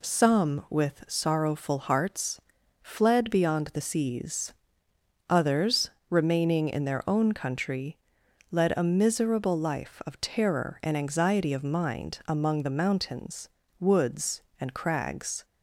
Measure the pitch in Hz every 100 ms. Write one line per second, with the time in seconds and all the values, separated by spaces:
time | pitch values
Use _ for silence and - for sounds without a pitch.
0 | - - 226 226 156 143 - 151 147 -
1 | - - 160 156 156 151 - 139 - 135
2 | 175 - - - _ _ _ _ - -
3 | 220 240 220 202 165 156 151 151 - 165
4 | 135 120 - - - _ _ _ _ _
5 | _ _ - 180 147 143 208 - - _
6 | _ 175 160 170 165 165 156 139 139 135
7 | - 208 220 214 135 127 - 131 135 -
8 | _ _ _ _ _ 170 170 - 170 180
9 | 220 226 226 220 208 165 160 139 - -
10 | - - - - 214 139 - - 156 151
11 | 143 151 175 202 165 135 143 165 160 -
12 | - - - 151 151 151 139 135 190 196
13 | - 127 - - - _ _ _ 180 196
14 | 123 147 - - _ _ 131 - 170 151
15 | 67 71 - - - _